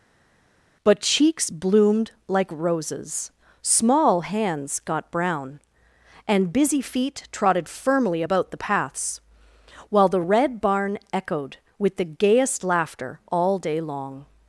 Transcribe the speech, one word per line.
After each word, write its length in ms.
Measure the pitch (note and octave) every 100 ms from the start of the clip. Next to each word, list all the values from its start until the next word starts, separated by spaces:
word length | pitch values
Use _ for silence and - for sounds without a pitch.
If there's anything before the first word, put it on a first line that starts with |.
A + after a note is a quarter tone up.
| _ _ _ _ _ _ _ _
But 180 | G#3+ G#3
cheeks 500 | - - D4+ - -
bloomed 600 | D#3+ F#3 G#3+ G#3 G#3+ A3 _ -
like 220 | F#3+ F#3+
roses, 800 | D3+ E3+ E3 D#3 C#3+ D3 - - _ _ _
small 600 | - - A3+ C#4+ D4 F3
hands 580 | D#3+ G#3+ G#3 D3+ C#3 -
got 320 | - D#3 -
brown, 480 | E3+ F3+ D#3 C3+ C#3+ _ _ _ _ _ - -
and 260 | G3+ F#3
busy 280 | A3+ D4 D4
feet 420 | - B3+ C4+ - -
trotted 360 | - G3 F3+ D#3+
firmly 560 | - C4 C4+ A3+ E3
about 300 | E3 F#3 -
the 60 | D#3+
paths, 600 | - G3 C#3 - - - _ _ _ _ - - -
while 200 | G#3 F#3+
the 120 | F#3
red 420 | E3+ G#3+ C#4 A3+
barn 380 | G3+ G3 G3+ G3+ _
echoed 460 | F#3+ - D#3+ C3+ - _ _
with 180 | G3 -
the 80 |
gayest 600 | F3 D3+ G3+ A#3 C4 -
laughter 560 | F#3 F3 D#3 - C3 D#3+ _
all 280 | F3 F3+ G3
day 220 | E3 D3+
long. 460 | D#3+ C#3+ C3+ C3+ C#3+ _